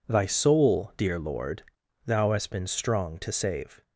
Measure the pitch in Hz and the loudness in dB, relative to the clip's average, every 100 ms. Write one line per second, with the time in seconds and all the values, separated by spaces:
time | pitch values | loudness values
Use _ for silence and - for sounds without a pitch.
0 | - 110 98 - 143 156 135 90 101 - | 2 0 2 2 4 6 6 4 -2 -2
1 | 98 87 76 62 65 - - _ _ _ | -2 -2 -4 -6 -6 -8 -12 _ _ _
2 | - 110 107 104 - 101 92 - - 110 | -2 0 2 0 -2 -8 -6 -4 -2 -2
3 | 87 80 - - 101 78 - - _ | -2 -8 -8 -4 -4 -4 -8 -16 _